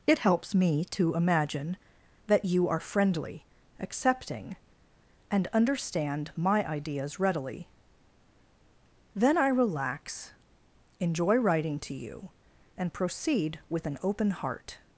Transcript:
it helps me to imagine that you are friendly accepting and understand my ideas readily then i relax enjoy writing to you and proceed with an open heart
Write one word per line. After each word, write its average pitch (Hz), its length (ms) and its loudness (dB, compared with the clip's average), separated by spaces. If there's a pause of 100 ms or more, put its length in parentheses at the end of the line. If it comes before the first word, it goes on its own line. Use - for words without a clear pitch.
it - 140 4
helps 185 340 2
me 175 380 4
to 165 240 2
imagine 165 640 0 (500)
that 208 180 4
you 180 220 2
are 160 120 0
friendly 165 680 -2 (340)
accepting - 800 -2 (720)
and 196 220 2
understand 160 840 0
my 190 320 2
ideas 147 520 -6
readily 165 480 -2 (1500)
then 262 220 4
i 277 120 4
relax 160 840 -2 (680)
enjoy 170 360 2
writing 160 460 2
to - 120 -10
you 131 360 -12 (480)
and 180 160 -4
proceed 180 680 -2 (100)
with 165 160 -2
an 143 180 -4
open 202 280 0
heart - 480 -8 (180)